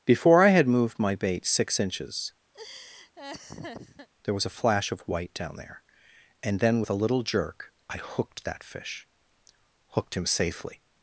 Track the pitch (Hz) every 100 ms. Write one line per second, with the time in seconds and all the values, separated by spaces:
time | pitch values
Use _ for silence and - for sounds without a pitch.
0 | - 120 170 165 196 185 131 123 117 -
1 | 104 98 98 90 - - 113 - 98 -
2 | 69 - - _ _ - 453 - - -
3 | - - 277 302 - - 311 226 - -
4 | 277 _ - 101 95 - 120 101 - 90
5 | - 87 87 - 82 80 - - _ _
6 | _ - _ _ 110 101 113 113 104 101
7 | 110 127 117 104 80 - - _ - -
8 | - - - - - 85 - - - -
9 | - _ _ _ - _ _ _ _ -
10 | - - 87 - 87 - - - _ _